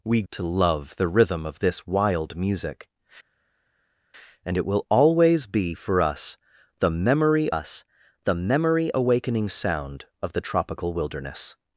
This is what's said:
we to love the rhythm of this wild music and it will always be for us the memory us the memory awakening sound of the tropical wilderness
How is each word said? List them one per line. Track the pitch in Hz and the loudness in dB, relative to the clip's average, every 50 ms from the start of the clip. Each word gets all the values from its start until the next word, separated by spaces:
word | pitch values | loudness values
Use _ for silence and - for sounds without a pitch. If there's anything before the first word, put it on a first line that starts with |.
| _ | _
we | 110 117 117 98 - | 0 0 0 0 -4
to | - - 92 | -8 -6 -4
love | 85 87 95 92 85 80 73 71 73 - | -2 2 2 4 4 2 0 -4 -12 -2
the | - 95 | -2 -2
rhythm | 85 85 113 113 82 92 80 80 | 2 4 4 4 4 2 -4 -4
of | 78 76 - | -6 -6 0
this | - 92 85 - - | 0 0 0 -2 -6
wild | 87 90 98 101 104 92 82 80 73 - | -2 0 2 2 2 0 0 -2 -4 -4
music | 85 92 98 101 87 - 78 69 _ - _ _ _ _ _ _ - _ _ _ _ _ _ _ _ _ _ _ _ _ _ _ _ _ _ _ - - - _ _ _ | -4 -2 -2 -2 -2 -4 -8 -8 _ -20 _ _ _ _ _ _ -20 _ _ _ _ _ _ _ _ _ _ _ _ _ _ _ _ _ _ _ -20 -20 -20 _ _ _
and | 92 90 | -4 -2
it | 90 82 | -2 -2
will | 95 101 104 - _ | 0 -2 -2 0 _
always | 107 117 139 160 165 165 170 165 170 160 123 101 | 4 4 4 4 6 6 4 4 4 2 -2 -2
be | - 110 92 85 85 | 0 0 0 0 -4
for | - - - 95 90 | -6 -4 0 2 2
us | 85 76 73 - - - - _ _ _ _ _ _ _ _ _ | 2 2 0 -4 -8 -8 -10 _ _ _ _ _ _ _ _ _
the | - 87 | 0 0
memory | 82 82 90 117 139 156 156 156 156 156 156 - | 0 2 2 2 2 2 2 2 2 2 0 -2
us | - 80 78 - - - - _ _ _ _ _ _ _ _ | -2 -4 -6 -8 -12 -14 -14 _ _ _ _ _ _ _ _
the | - 87 | -2 -2
memory | 87 90 98 127 151 165 160 165 165 165 160 | 0 0 0 2 2 2 2 0 0 0 0
awakening | - 131 127 123 120 123 - 131 117 113 107 101 | -2 0 2 2 2 2 2 0 -2 0 -2 -2
sound | - - - 98 82 78 71 69 69 69 - _ _ _ | -4 -2 -2 -2 -2 -2 -6 -8 -12 -14 -16 _ _ _
of | - 90 | -8 -4
the | - 90 | -4 -6
tropical | - - - 92 85 - 82 - 87 87 | -6 0 -2 -2 -2 -2 -6 -4 -4 -4
wilderness | 85 85 78 73 - 71 69 67 64 - - - - _ _ _ _ | -2 -2 -4 -4 -6 -8 -10 -8 -8 -8 -8 -8 -10 _ _ _ _